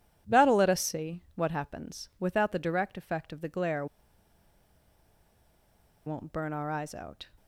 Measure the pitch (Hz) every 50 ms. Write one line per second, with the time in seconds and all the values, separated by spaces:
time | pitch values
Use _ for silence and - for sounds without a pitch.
0 | _ _ _ _ _ - 220 247 285 277 233 202 196 185 185 180 - - - 160
1 | 160 160 165 175 - - _ - 170 156 165 147 143 - - - - - - -
2 | - - _ _ 185 180 - 214 208 208 - 175 151 170 165 180 196 - - 185
3 | - _ 175 160 - - 160 151 165 156 - 180 180 170 156 147 143 147 _ _
4 | _ _ _ _ _ _ _ _ _ _ _ _ _ _ _ _ _ _ _ _
5 | _ _ _ _ _ _ _ _ _ _ _ _ _ _ _ _ _ _ _ _
6 | _ 151 156 - - 156 - 160 156 151 151 147 147 151 156 151 151 - - -
7 | - 71 71 _ - - - _ _